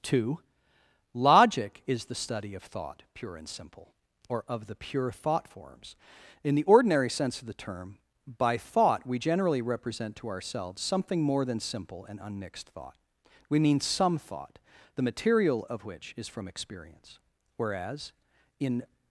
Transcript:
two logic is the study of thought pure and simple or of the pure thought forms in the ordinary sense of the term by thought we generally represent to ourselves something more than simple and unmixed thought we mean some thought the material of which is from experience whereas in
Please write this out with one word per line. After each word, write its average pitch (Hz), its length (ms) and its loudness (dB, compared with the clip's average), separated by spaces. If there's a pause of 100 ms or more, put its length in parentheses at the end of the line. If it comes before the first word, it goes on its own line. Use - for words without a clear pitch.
two 127 360 0 (720)
logic 139 720 4
is 120 200 -2
the 123 100 -8
study 104 400 -8
of 90 80 -10
thought 80 400 -10 (100)
pure 95 220 -10
and 80 140 -14
simple - 440 -16 (360)
or 117 180 -2
of 110 200 -6
the 110 100 -12
pure 127 340 -4
thought - 340 -2
forms 67 520 -20 (460)
in 143 120 2
the 147 80 2
ordinary 170 460 8
sense 127 320 -4
of 120 60 -12
the 107 60 -10
term 92 460 -12 (260)
by 120 320 0
thought 170 480 2
we 123 140 -2
generally 165 420 2
represent 113 560 -6
to 117 120 -10
ourselves 92 520 -8
something 185 400 -2
more 139 220 2
than 123 160 -2
simple 95 460 -10
and 101 160 -14
unmixed 98 480 -12
thought 67 280 -16 (520)
we 151 100 4
mean 147 220 6
some 175 360 2
thought - 400 -12 (380)
the 135 60 -2
material 143 680 2
of 107 140 -8
which 95 320 -12
is 113 140 -10
from 101 180 -8
experience 82 720 -16 (380)
whereas 107 560 -4 (480)
in 123 240 -2 (240)